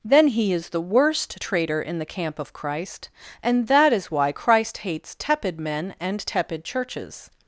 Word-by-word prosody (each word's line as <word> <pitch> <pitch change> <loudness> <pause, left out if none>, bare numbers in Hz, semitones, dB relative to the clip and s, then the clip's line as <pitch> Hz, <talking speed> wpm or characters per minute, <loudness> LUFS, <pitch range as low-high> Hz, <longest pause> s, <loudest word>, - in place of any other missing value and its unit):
Then 290 +7 +7
he 225 -5 +1
is 170 -1 -2
the 170 - -2
worst 260 - +2
traitor 165 -5 -1
in 170 +1 -5
the 155 - -4
camp 160 -3 -6
of 150 - -8
Christ, 150 +5 -7 0.3
and 240 -1 +2
that 290 +1 +7
is 195 -8 -1
why 145 -2 +1
Christ 225 +6 +2
hates 170 -6 -7
tepid 210 - -1
men 155 +4 -4
and 190 +4 -4
tepid 160 -2 -2
churches. 250 +6 -7
185 Hz, 175 wpm, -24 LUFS, 160-240 Hz, 0.3 s, Then